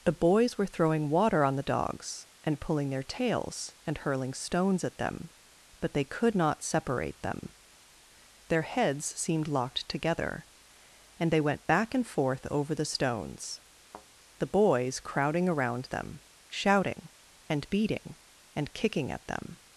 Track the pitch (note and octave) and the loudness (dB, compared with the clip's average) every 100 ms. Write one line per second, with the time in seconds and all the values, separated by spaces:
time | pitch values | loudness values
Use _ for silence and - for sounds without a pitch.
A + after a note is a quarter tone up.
0 | - D3+ E3+ G#3 A#3 - G3 - D#3+ D#3 | 0 4 4 6 4 0 -4 2 2 2
1 | D3 D#3+ A3 F3+ C#3 C#3 C#3 B2 - - | 2 4 4 4 4 2 0 0 0 -4
2 | - - - - - D3 - D3+ C#3+ C3+ | -10 -12 -16 -6 -2 -2 0 0 0 -4
3 | C3+ - B3 D#3+ - - - - - D3 | -6 -4 0 0 -2 -8 -12 -10 -8 -4
4 | D#3 C3+ C3 C3+ - F3 F#3+ F#3 C3 - | 0 0 -2 -6 -2 0 2 2 0 -2
5 | - - - - - - - - E3 D3 | -4 -4 -12 -18 -20 -20 -20 -6 -2 0
6 | C#3 - A#3 G3+ D#3 - - D#3+ - B2 | -2 2 2 4 2 0 -2 -2 0 -2
7 | D2+ - - - - - - - - - | -2 -6 -6 -6 -10 -18 -20 -20 -20 -20
8 | - - - - - E3 D#3 - G3 C#3 | -20 -20 -20 -20 0 0 0 0 0 0
9 | - - - D#3+ D3+ C#3 B2 - - D3 | -4 -4 0 0 2 0 -2 -4 -6 -4
10 | D#3+ E3+ D2 - - - - - - - | -2 0 -2 -4 -12 -20 -20 -20 -20 -20
11 | - - E3 D#3+ D3 C3+ - E3 A3+ C4 | -20 -2 2 4 2 0 2 2 2 -2
12 | A#3 - C3 C3+ - D3 C#3+ D3+ D3+ - | -2 0 0 0 -2 -2 0 -2 -2 0
13 | C3+ A2+ D2 A1 - - - - - - | 0 0 -6 -10 -12 -14 -18 -20 -20 -20
14 | - - - - D3 F#3 G#3 B2+ B2+ - | -20 -20 -20 -6 -2 4 4 4 0 -4
15 | - D3 C#3+ E3+ F3+ D3+ B2 A#2+ B2+ - | -4 0 0 2 2 2 0 -2 -4 -6
16 | - - - - - - G3+ G3 E3+ - | -6 -12 -18 -20 -12 -2 4 4 2 -6
17 | - - - - - D3+ - G3 A3 C3 | -14 -20 -20 -20 -4 -2 0 -2 0 -2
18 | - - - - - - C#3+ - G#3+ F3 | -8 -18 -20 -20 -10 -6 -6 -2 -2 0
19 | C3 C2+ - G1+ - E3+ - | -4 -6 -6 -8 -8 -16 -20